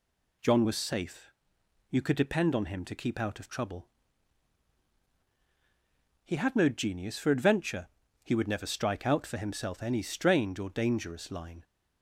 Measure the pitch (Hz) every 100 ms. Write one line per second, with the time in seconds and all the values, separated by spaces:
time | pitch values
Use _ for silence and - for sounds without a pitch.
0 | _ _ _ _ - 120 110 110 - 107
1 | 90 - - _ _ _ _ _ _ 127
2 | - 143 139 160 170 123 92 95 90 -
3 | 123 113 107 - - - 110 90 - _
4 | _ _ _ _ _ _ _ _ _ _
5 | _ _ _ _ _ _ _ _ _ _
6 | _ _ - 151 254 226 156 113 110 90
7 | 95 - 151 135 180 214 - 95 82 _
8 | _ _ - 117 104 104 - - 104 101
9 | 123 151 - - 104 - 101 92 113 123
10 | 90 - 170 175 98 92 98 117 117 117
11 | 90 82 - 92 85 85 - _ _ _